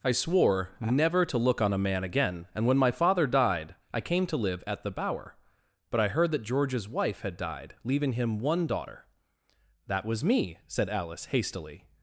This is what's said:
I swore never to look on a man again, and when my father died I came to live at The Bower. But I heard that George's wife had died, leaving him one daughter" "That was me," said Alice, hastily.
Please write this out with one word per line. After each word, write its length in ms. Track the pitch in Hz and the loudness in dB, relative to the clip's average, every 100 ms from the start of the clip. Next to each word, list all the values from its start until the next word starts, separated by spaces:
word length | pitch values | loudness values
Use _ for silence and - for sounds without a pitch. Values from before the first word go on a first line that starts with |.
I 100 | 131 | 0
swore 580 | 123 160 185 127 95 92 - | 0 2 4 6 4 -2 -6
never 480 | 113 131 160 180 175 | 0 2 2 2 2
to 100 | 123 | 2
look 240 | 120 117 | 2 2
on 120 | 107 | 2
a 100 | 98 | 2
man 200 | 98 95 | 0 0
again, 440 | 92 92 107 87 85 | -2 -2 -2 -4 -10
and 100 | - | -2
when 120 | 117 135 | 2 4
my 120 | 131 | 2
father 380 | 120 170 190 139 | 4 2 2 2
died 480 | 135 117 87 78 - _ | 4 2 0 -4 -14 _
I 80 | 120 | -6
came 260 | - 175 185 | -2 0 0
to 100 | 143 | 0
live 260 | 101 90 | 0 -2
at 200 | - 104 | -4 -6
The 80 | 101 | -6
Bower. 420 | 92 190 92 - - _ _ _ _ _ | -4 -4 -6 -10 -20 _ _ _ _ _
But 80 | 117 | 0
I 100 | 104 | 2
heard 220 | 117 170 | 2 2
that 140 | 151 | 0
George's 420 | 107 131 139 123 101 | -2 0 0 -2 -4
wife 360 | 143 160 98 | -2 -2 -2
had 140 | 98 90 | -6 -4
died, 380 | 87 71 76 - | -6 -6 -12 -10
leaving 300 | 117 143 143 | -2 0 0
him 260 | 120 120 107 | 0 -2 0
one 280 | 127 175 160 | 0 0 0
daughter" 400 | 95 57 53 _ _ _ _ _ _ _ _ - | -2 -4 -14 _ _ _ _ _ _ _ _ -4
"That 180 | 95 | -4
was 180 | 107 113 | -2 -2
me," 360 | 156 254 92 80 _ | 2 2 0 -8 _
said 200 | - 98 | -2 0
Alice, 360 | 104 82 82 - | -2 -4 -8 -2
hastily. 540 | 131 - 95 76 78 _ _ | -2 -2 -8 -12 -16 _ _